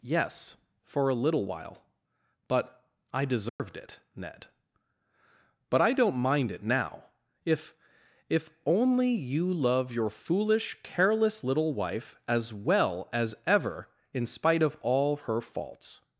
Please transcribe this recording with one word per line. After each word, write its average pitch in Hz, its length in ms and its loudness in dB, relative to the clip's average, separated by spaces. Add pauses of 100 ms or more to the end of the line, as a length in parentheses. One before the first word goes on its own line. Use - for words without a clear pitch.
"Yes, - 560 -4 (260)
for 135 260 -2
a 131 60 2
little 127 300 0
while; 82 400 -10 (600)
but - 380 -2 (280)
I 135 120 -2
deserved 113 520 -4
it, - 220 -16 (160)
Ned, - 320 -12 (1200)
but 131 120 4
I 233 120 4
don't 233 220 2
mind 131 360 2
it 87 120 -10
now 113 400 -2 (420)
if 160 280 0 (540)
if 160 220 -2 (160)
only 247 420 4
you 170 440 0
love 127 400 2
your 113 180 0
foolish, 214 720 0
careless 214 600 0
little 147 280 0
wife 101 440 -4 (100)
as 117 260 0
well 107 600 0
as 117 240 -2 (100)
ever 120 420 0 (240)
in 120 140 -2
spite 165 360 2
of 147 200 2
all 139 340 2
her 117 240 -2
faults." - 600 -12 (200)